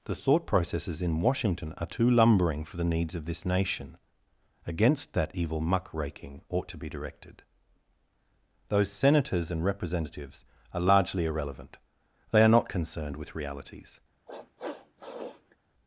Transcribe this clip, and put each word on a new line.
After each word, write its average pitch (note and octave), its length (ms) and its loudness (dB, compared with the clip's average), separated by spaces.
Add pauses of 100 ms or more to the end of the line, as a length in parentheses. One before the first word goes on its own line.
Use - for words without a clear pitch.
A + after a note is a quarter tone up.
The G2 100 -2
thought E3 320 0
processes F2 560 0
in E2 180 0
Washington F2+ 560 0
are F2 80 -2
too A#2 240 0
lumbering G2 540 6
for - 120 -12
the E2+ 140 0
needs E2 240 0
of D#2+ 140 -6
this E2+ 180 -6
nation. F#2 540 -2 (680)
Against G#2+ 480 0
that D#2+ 220 0
evil D#2+ 260 -2
muckraking D#2 880 -4
ought F2+ 220 -4
to D#2+ 80 -12
be D#2 100 -10
directed. D2 540 -12 (1300)
Those G2+ 200 2
senators C3 640 2
and E2 100 -2
representatives E2 840 -4 (260)
are F2+ 80 -4
largely F#2 460 2
irrelevant; C#2+ 500 -6 (540)
they A2 120 6
are A2+ 60 8
not A#2 220 6
concerned D#2 480 -4
with D2+ 180 -10
realities. C#2+ 640 -10 (1900)